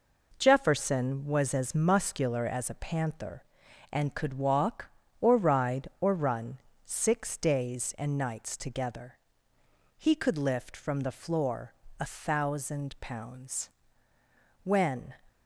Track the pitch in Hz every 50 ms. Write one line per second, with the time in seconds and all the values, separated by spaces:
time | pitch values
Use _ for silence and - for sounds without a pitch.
0 | _ _ _ _ _ _ - - - 262 277 269 - 160 143 - - - 143 127
1 | 123 127 135 139 143 147 147 147 143 131 - 135 127 - - 156 156 175 190 202
2 | - - - - 135 123 117 120 120 110 110 127 123 - 123 - - - 165 160
3 | 160 160 147 - - - - 120 _ _ _ _ _ - - - - - - 147
4 | 147 143 - - - 135 131 131 135 135 135 143 156 226 - - - - _ _
5 | _ _ _ _ - 226 247 233 185 156 139 135 127 123 127 135 - - _ _
6 | - 196 196 170 147 135 120 113 113 117 131 - _ - _ _ _ - - -
7 | - 220 240 - - - - - - 160 143 131 123 123 123 123 - - - -
8 | - 147 143 143 139 123 113 110 - - - - - 131 123 131 131 123 117 123
9 | 123 127 - _ _ _ _ _ _ _ _ _ _ _ _ _ _ _ _ _
10 | - 320 311 302 - 269 180 147 139 135 127 123 - - - - - - 143 143
11 | 131 131 - - - - 165 160 147 127 117 113 117 123 _ _ _ - - -
12 | 139 - - - - - 151 147 147 143 147 147 131 - 147 143 143 139 - -
13 | - - 127 113 113 120 123 127 131 131 - - - - _ _ _ _ _ _
14 | _ _ _ _ _ _ _ _ _ _ _ _ _ 185 202 196 180 151 131 120
15 | - - - - _ - _ _ _